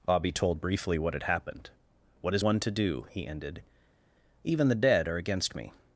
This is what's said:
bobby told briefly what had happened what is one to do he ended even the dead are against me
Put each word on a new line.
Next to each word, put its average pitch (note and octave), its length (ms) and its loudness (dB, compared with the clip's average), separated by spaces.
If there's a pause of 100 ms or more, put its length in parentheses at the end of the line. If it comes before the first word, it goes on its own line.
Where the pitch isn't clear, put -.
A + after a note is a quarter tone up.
bobby F2+ 260 2
told E2+ 300 0
briefly F#2 360 0
what D#2 160 0
had D2 100 -6
happened - 460 -4 (520)
what F#2 120 0
is G2+ 100 2
one G#2+ 220 2
to G#2+ 100 -2
do G2 400 -2
he - 180 -8
ended D2+ 360 -10 (840)
even D3+ 240 2
the A#2+ 80 4
dead G#2+ 320 4
are E2+ 100 -2
against F#2 380 -2
me G#1+ 160 -10 (240)